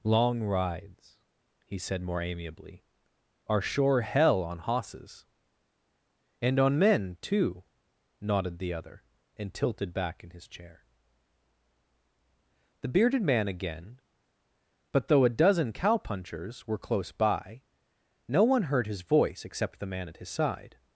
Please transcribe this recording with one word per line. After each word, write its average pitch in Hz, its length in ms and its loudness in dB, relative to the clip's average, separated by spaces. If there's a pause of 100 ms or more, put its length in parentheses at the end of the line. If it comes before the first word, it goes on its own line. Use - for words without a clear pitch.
"Long 117 380 2
rides," 95 760 -4 (440)
he - 140 -10
said 92 240 -4
more 87 220 -2
amiably, 85 600 -8 (640)
"are 107 160 2
sure 135 400 2
hell 123 400 2
on 85 160 -6
hosses." - 680 -6 (1120)
"And 131 160 2
on 135 220 4
men, 131 420 2
too," 185 440 -2 (540)
nodded 95 380 0
the 87 160 -4
other, - 300 -10 (340)
and 101 160 -8
tilted 104 400 -2
back 87 300 -4
in 87 80 -16
his 87 160 -18
chair. 80 380 -20 (2000)
The 131 80 -6
bearded 233 320 4
man 123 260 4
again, 90 520 -6 (920)
but 135 160 0
though 143 160 6
a 123 60 6
dozen 151 420 2
cowpunchers 104 920 -4
were 110 140 -2
close 101 320 -2
by 107 520 -2 (640)
no 147 160 4
one 247 200 4
heard 131 240 0
his 98 160 -6
voice 120 420 2
except - 340 -6
the 101 60 -6
man 92 240 -6
at 85 80 -16
his 92 120 -14
side. - 500 -4 (160)